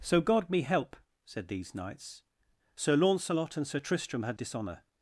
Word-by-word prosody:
So 175 - +5
God 220 +1 +3
me 180 -2 +2
help, - - 0 0.3
said - - -9
these 95 -3 -8
knights, - - -10 0.5
Sir 150 - +3
Launcelot 175 -1 +3
and 150 -2 -2
Sir 145 +1 -2
Tristram 145 -6 -2
had 125 +2 -5
dishonour. 105 -8 -7
155 Hz, 170 wpm, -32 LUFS, 125-180 Hz, 0.5 s, So